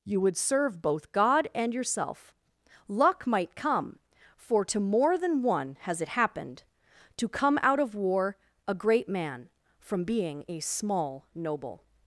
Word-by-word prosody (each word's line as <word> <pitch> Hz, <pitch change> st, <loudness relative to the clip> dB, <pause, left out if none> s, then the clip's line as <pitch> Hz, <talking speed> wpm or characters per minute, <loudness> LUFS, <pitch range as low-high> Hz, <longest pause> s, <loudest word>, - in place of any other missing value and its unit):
You 200 Hz, -2 st, -1 dB
would 190 Hz, -3 st, +2 dB
serve 270 Hz, -6 st, +1 dB
both 150 Hz, 0 st, -2 dB
God 250 Hz, +10 st, +5 dB
and 235 Hz, 0 st, -1 dB
yourself; 250 Hz, -1 st, -3 dB, 0.5 s
luck 290 Hz, -, +3 dB
might 190 Hz, -8 st, 0 dB
come, 300 Hz, 0 st, -1 dB, 0.4 s
for 215 Hz, -5 st, +1 dB
to 210 Hz, +1 st, -1 dB
more 250 Hz, -, +3 dB
than 335 Hz, -7 st, 0 dB
one 135 Hz, -, 0 dB
has 175 Hz, -2 st, -4 dB
it 160 Hz, -, -3 dB
happened 235 Hz, -2 st, -1 dB, 0.6 s
to 230 Hz, -, -1 dB
come 280 Hz, +1 st, +3 dB
out 270 Hz, +2 st, +5 dB
of 260 Hz, -8 st, 0 dB
war 190 Hz, 0 st, 0 dB, 0.3 s
a 200 Hz, -, -1 dB
great 225 Hz, +4 st, +2 dB
man, 155 Hz, -10 st, -5 dB, 0.3 s
from 185 Hz, -4 st, -4 dB
being 170 Hz, -10 st, -3 dB
a 170 Hz, -2 st, -9 dB
small 155 Hz, -6 st, -2 dB
noble. 155 Hz, -4 st, -7 dB
205 Hz, 155 wpm, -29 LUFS, 175-250 Hz, 0.6 s, God